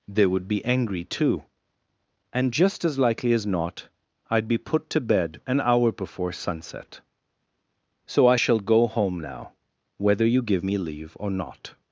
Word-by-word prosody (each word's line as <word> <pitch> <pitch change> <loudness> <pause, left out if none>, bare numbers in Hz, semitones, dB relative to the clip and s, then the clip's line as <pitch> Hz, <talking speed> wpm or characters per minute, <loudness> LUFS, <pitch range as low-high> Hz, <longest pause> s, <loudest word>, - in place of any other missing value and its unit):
They 100 0 +3
would 95 0 -1
be 105 0 -2
angry, 120 -8 0
too. - - -1 0.9
And 125 0 0
just 185 - +2
as 150 -5 -1
likely 120 -1 +2
as 115 -3 0
not 90 -4 -3 0.4
I'd 110 -1 +1
be 115 - +2
put 155 +6 -3
to 155 - +1
bed 85 - 0
an 130 +2 +1
hour 120 -2 +4
before 90 -3 -6
sunset. 80 -1 -8 1.1
So - - +4
I 125 0 +6
shall 120 -2 +3
go 115 +3 +4
home 100 -6 -1
now, 70 -5 -10 0.5
whether 105 +2 +2
you 125 +3 +3
give 95 -6 -1
me 100 +1 -1
leave 80 -3 -8
or 105 - -4
not." 95 -3 -7
105 Hz, 165 wpm, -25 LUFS, 90-120 Hz, 1.1 s, I